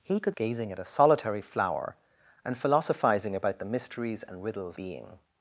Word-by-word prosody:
He 195 Hz, +2 st, 0 dB
could 205 Hz, -2 st, -1 dB
gazing 115 Hz, -, -3 dB
at 95 Hz, -, -9 dB
a -, -, -8 dB
solitary 110 Hz, -3 st, +5 dB
flower -, -, -2 dB, 0.5 s
and 125 Hz, 0 st, -4 dB
philosophizing 115 Hz, -8 st, +3 dB
about 95 Hz, 0 st, -1 dB
the -, -, -8 dB
mysteries 120 Hz, 0 st, -5 dB
and 90 Hz, 0 st, -14 dB
riddles 100 Hz, -6 st, -7 dB
being. 95 Hz, -2 st, -12 dB
110 Hz, 165 wpm, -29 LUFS, 95-125 Hz, 0.5 s, solitary